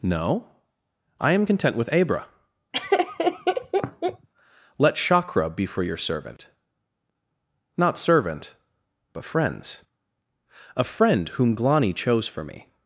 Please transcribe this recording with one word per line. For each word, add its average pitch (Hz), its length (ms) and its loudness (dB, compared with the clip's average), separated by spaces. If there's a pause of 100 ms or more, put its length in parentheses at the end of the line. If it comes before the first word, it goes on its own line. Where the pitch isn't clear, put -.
"No, 92 480 0 (680)
I 151 140 2
am 202 120 4
content 196 320 2
with 117 180 -2
Abra. 151 340 2 (2500)
Let 147 200 4
Shakra 170 520 0
be 95 160 -2
for 92 180 -4
your 82 140 -2
servant." - 520 -8 (1300)
"Not 175 200 2
servant, 95 580 0 (580)
but - 120 -14
friends 104 600 -4 (920)
a 127 80 -2
friend 120 460 2
whom 117 280 2
Glani 120 400 2
chose 117 320 0
for - 160 -10
me. - 260 -14 (160)